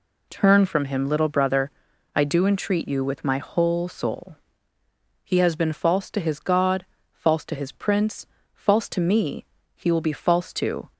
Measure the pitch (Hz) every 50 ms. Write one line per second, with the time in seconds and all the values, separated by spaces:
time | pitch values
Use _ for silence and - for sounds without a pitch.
0 | _ _ _ _ _ _ - - - 196 196 202 196 - - 147 143 135 139 131
1 | 135 139 151 151 156 156 147 147 139 135 139 135 135 143 _ _ _ _ _ _
2 | _ _ _ - 147 147 170 170 185 196 202 180 - - 190 170 - - 139 135
3 | 135 135 139 - - 143 131 135 - - - - 170 170 170 170 175 180 - -
4 | - 113 107 - - - 156 _ _ _ _ _ _ _ _ _ _ _ _ _
5 | _ _ _ _ _ _ 185 180 180 175 160 156 165 160 156 - - 165 175 196
6 | - - - 208 160 160 147 - _ - 180 180 185 185 185 190 - _ _ _
7 | _ _ _ _ _ 165 156 170 - - 160 139 143 - - _ - - 202 208
8 | 214 214 - - - _ _ _ _ _ _ _ _ - 202 226 - - - 185
9 | 170 170 202 226 185 143 123 - - _ _ _ _ _ _ _ - 170 170 165
10 | 156 160 143 - - - 170 175 175 - - - - 107 80 67 - - _